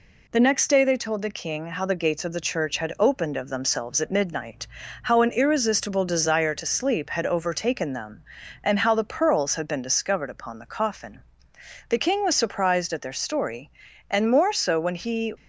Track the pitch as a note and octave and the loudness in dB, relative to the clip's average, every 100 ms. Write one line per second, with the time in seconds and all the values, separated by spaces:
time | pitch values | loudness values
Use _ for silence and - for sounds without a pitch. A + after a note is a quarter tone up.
0 | - - _ A#3 B3 C#4 - C#4 C4+ C4 | -20 -20 _ 4 4 4 4 6 6 2
1 | A3 G#3+ G#3 - E3 D3+ E3 E3+ F#3+ F3+ | -2 -4 -4 -6 -6 -6 -6 -4 -2 2
2 | D#3+ D3+ F3 E3 - E3 D#3 - D#3+ - | 0 0 -4 -4 -4 -2 -2 -2 -6 2
3 | A#3+ C4+ D#3+ C3+ C3 C3 C3 C3+ A#2+ C#3+ | 2 4 -2 -4 -4 -4 -2 -2 -2 -4
4 | D#3+ G3 F#3 D3+ A#2 - - - - - | 0 0 0 -4 -8 -14 -16 -14 -16 -10
5 | - A#3 A#3 A#3 C#4+ D4+ A3+ G#3+ G3+ G3 | 2 4 4 4 2 4 2 0 0 -2
6 | F#3 E3+ D#3 D#3+ D#3+ D3+ D3 - C4+ G3+ | 0 0 2 2 2 -2 -4 -2 0 0
7 | D3 - - E3+ E3+ D#3 A#3+ C4 D#3 C3 | -2 -4 0 -2 -2 -2 -2 -2 -4 -4
8 | G#2+ G#2+ - - - - - G#3 A3 A3 | -10 -16 -20 -20 -18 -4 0 2 4 2
9 | A3 - D#4+ F3+ C#3+ - D#3 C#3+ B2+ - | 0 2 4 4 2 -2 -2 -4 -2 -2
10 | - G3 C3+ A2+ B2 A2+ A#2 - G#3+ - | 0 -2 -2 -8 -12 -12 -12 -4 -4 -4
11 | A2 - - _ _ - - - - A#3 | -16 -18 -20 _ _ -20 -20 -20 -2 0
12 | D#4+ G4+ G4 - A3 - F#3+ F3+ F3 D#3+ | 2 2 2 0 -2 0 2 2 0 -6
13 | C3 - - D4+ D3+ A#2 D#3 - - - | -6 -8 -4 -2 -2 -6 -14 -20 -20 -20
14 | _ G#3 A3 B3+ F#4+ G#4 - E3 E3+ F3 | _ 0 4 4 4 0 0 0 0 -4
15 | A#3 A3+ A3+ - | -4 -4 -4 -6